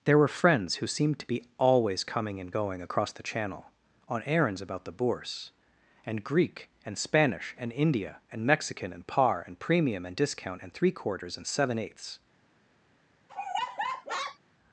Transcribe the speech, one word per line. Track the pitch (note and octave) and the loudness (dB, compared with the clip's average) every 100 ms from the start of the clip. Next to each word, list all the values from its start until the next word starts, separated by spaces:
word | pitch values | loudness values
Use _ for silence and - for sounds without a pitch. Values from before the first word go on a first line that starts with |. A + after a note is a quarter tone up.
There | - D3 | 6 6
were | C#3+ | 6
friends | - F3+ C#3+ F2+ | 6 6 6 2
who | - - | -4 -4
seemed | - D3+ C#3+ | 0 0 0
to | - | -2
be | B2 - - | -4 -4 2
always | C3 B2+ A2 F#2 | 6 6 4 -2
coming | - A#2+ G#2+ G2 | -2 -4 -4 -6
and | F2+ | -4
going | G#2+ G#2 F2+ | -2 -2 -4
across | F2 - G#2 | -2 0 0
the | - | -4
Channel, | - A2+ G#2 D#2+ - _ _ _ _ | -6 -4 -4 -8 -14 _ _ _ _
on | A#2 | -6
errands | C#3 E3 B2+ F#2+ | 0 2 2 0
about | F#2 F#2 - | -6 -8 -8
the | |
Bourse, | F2+ B2 F2 - - - _ _ _ _ _ - | -2 0 0 -6 -12 -14 _ _ _ _ _ -8
and | A2 | -6
Greek | - D3+ C3 - - _ - | 0 2 0 -4 -20 _ -12
and | G2+ | -8
Spanish | - D#3 D3 F2 - - | 0 4 4 0 -8 -8
and | A#2+ | -8
India | A#2 D#3+ B2+ E2+ - _ | 2 2 2 -2 -10 _
and | A2+ A#2 | -4 2
Mexican | D#3 - - F#2+ | 2 0 -8 -8
and | F2+ - | -10 -2
par | - B2+ F2+ F2+ | 2 4 2 -6
and | F2+ | -10
premium | - E3+ C#3+ F#2+ F2 | 0 2 2 0 -6
and | F#2 | -2
discount | C#3+ - G2 F2+ | -2 -2 -8 -10
and | F#2 | -12
three | - F3+ | 0 0
quarters | F3+ A2 F2+ F2+ G#2 | 0 -4 -4 -8 -10
and | A2+ | -6
seven | - C3+ A2+ | 0 0 0
eighths. | G2 - - - _ _ _ _ _ _ _ _ _ _ _ F#5+ G5+ F5+ B5 B5+ B5+ B5+ - - C#5 C#5+ _ _ _ | -4 -10 -16 -18 _ _ _ _ _ _ _ _ _ _ _ -12 -6 -4 -4 -4 -4 -4 -6 -6 -6 -10 _ _ _